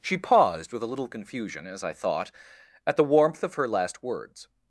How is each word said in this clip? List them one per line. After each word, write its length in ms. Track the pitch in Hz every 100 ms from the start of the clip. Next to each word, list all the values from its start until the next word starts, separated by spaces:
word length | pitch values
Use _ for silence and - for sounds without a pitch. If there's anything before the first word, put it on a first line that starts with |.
She 160 | - 185
paused, 560 | - 233 120 82 82
with 80 | 117
a 60 | 113
little 200 | 131 127
confusion, 600 | 117 101 127 101 76 90
as 160 | 95
I 100 | 90
thought, 380 | 80 95 80 - - - - _ _ -
at 100 | 147
the 60 |
warmth 400 | 147 151 151 156
of 100 | 175
her 140 | - 127
last 340 | 101 90 -
words. 460 | 123 92 - - - _ _